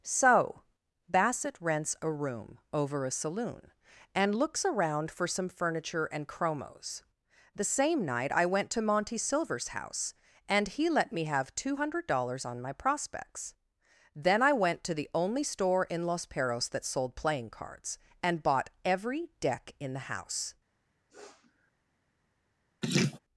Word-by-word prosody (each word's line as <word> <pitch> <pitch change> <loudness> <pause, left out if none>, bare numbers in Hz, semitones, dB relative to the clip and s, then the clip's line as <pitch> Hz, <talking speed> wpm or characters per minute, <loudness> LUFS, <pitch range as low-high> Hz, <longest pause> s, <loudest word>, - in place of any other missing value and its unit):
"So, 255 -2 +6 0.4
Bassett 235 +10 +3
rents 155 -2 +1
a 160 - -1
room 130 -7 -6 0.2
over 145 -2 0
a 130 - -3
saloon 160 - -4 0.4
and 200 +2 +4
looks 300 - +1
around 160 - +1
for 175 -2 -2
some 185 +2 -1
furniture 165 -2 -1
and 150 -1 -6
chromos. 155 -6 -4 0.5
The 205 - -3
same 275 - +3
night 125 0 -1
I 170 - +5
went 195 +3 +1
to 230 - +1
Monty 210 +1 +1
Silver's 280 +8 0
house, - - -4 0.3
and 205 0 +4
he 305 - +1
let 325 - +3
me 165 -1 -2
have 135 -3 -1
two 275 +1 -2
hundred 305 +4 -2
dollars 125 +1 0
on 120 0 -7
my 135 +2 -6
prospects. 275 - -3 0.6
Then 185 - +5
I 285 +2 +9
went 180 -10 +2
to 170 - -1
the 145 -2 -4
only 200 - +1
store 185 -8 +2
in 170 -1 -3
Los 175 0 -1
Perros 125 -4 -1
that - - -5
sold 130 -1 -2
playing 145 -8 -1
cards - - -9 0.2
and 170 -3 +1
bought 130 -2 +3 0.2
every 245 - 0
deck - - -2
in 135 -2 -7
the 135 -1 -8
house. - - -3
175 Hz, 145 wpm, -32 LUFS, 145-225 Hz, 0.6 s, I